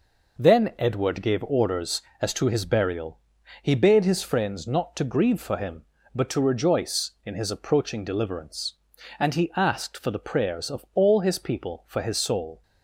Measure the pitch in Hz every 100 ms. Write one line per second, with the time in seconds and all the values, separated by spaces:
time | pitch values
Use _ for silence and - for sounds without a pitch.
0 | _ _ _ - 135 233 214 - 120 101
1 | 98 92 110 101 - 135 104 90 85 -
2 | _ _ - - 131 110 87 113 95 85
3 | 80 - _ _ - - - 131 185 214
4 | 185 185 - 127 104 98 101 147 175 -
5 | 139 120 240 220 - 101 98 82 _ _
6 | _ 120 135 147 135 127 160 143 - -
7 | - _ - 101 101 104 - 147 - 113
8 | 95 98 110 87 78 - - _ _ _
9 | - - - 160 175 - 185 110 - -
10 | 127 101 - 151 98 85 - 143 - -
11 | 196 214 185 175 - 110 92 82 _ 120
12 | 110 101 - 107 80 80 _ _